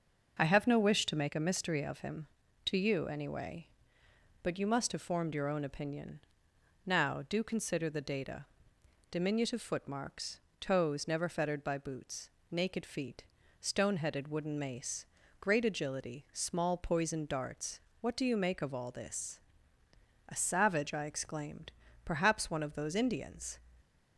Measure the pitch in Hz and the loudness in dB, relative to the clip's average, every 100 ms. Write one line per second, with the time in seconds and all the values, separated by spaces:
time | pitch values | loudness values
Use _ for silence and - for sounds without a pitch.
0 | _ _ _ - 160 202 247 233 202 214 | _ _ _ 2 6 8 8 6 6 4
1 | - 151 143 160 160 190 - 151 143 139 | 2 0 0 0 0 0 0 -2 -2 -6
2 | 143 156 151 _ _ _ - 190 208 185 | -8 -8 -10 _ _ _ -2 2 4 2
3 | - 147 143 147 - 170 - _ _ _ | 0 -4 -4 -4 -6 -8 -14 _ _ _
4 | - _ _ _ 180 175 202 233 - 165 | -20 _ _ _ -4 0 2 2 2 -4
5 | - 175 165 147 143 151 139 - 147 147 | -2 0 0 0 0 -2 -4 -6 -6 -6
6 | 151 147 _ _ _ _ _ _ 185 180 | -10 -14 _ _ _ _ _ _ 2 4
7 | 143 139 139 208 226 226 - 170 160 151 | 4 0 -2 -2 0 -2 0 0 0 -2
8 | 143 139 131 - - _ - _ _ _ | -2 -4 -4 -10 -12 _ -20 _ _ _
9 | _ 175 185 220 233 226 - 151 - 139 | _ 0 2 2 0 -2 -2 -4 -2 -6
10 | 143 - - - _ _ - 190 160 147 | -8 -8 -10 -10 _ _ 2 4 4 0
11 | - 160 170 - 151 147 143 139 139 127 | 0 0 0 0 0 0 -2 -4 -4 -8
12 | - - - _ _ 170 185 185 - - | -10 -12 -12 _ _ -2 0 -2 -6 -6
13 | 131 - - _ - _ - - 202 190 | -6 -10 -20 _ -20 _ -2 2 2 4
14 | 156 139 143 151 151 147 139 123 - - | 0 -2 -2 -4 -2 -2 -4 -6 -8 -8
15 | - _ - _ 196 220 233 175 143 135 | -12 _ -20 _ 2 4 4 0 -2 -2
16 | 120 135 - - - 170 175 175 - 170 | -6 -12 -12 -6 -2 2 2 0 2 2
17 | 165 160 151 139 123 - - - _ _ | 2 -2 -2 -2 -2 -6 -10 -10 _ _
18 | 233 240 254 220 180 185 139 131 123 127 | -4 0 2 4 2 0 -2 -2 -6 -8
19 | 110 - - - - - _ _ _ - | -8 -8 -8 -12 -20 -20 _ _ _ -20
20 | _ _ - 147 - 180 208 165 143 151 | _ _ -10 -4 0 4 6 4 0 -4
21 | 147 - - 156 147 - - - - - | -4 -6 -6 -4 -6 -10 -14 -20 -20 -14
22 | - 151 196 220 - 160 147 147 151 190 | -4 4 4 4 -2 -2 -2 -4 -2 0
23 | 254 151 123 - - - - - _ _ | 0 0 -6 -10 -12 -12 -18 -20 _ _
24 | _ | _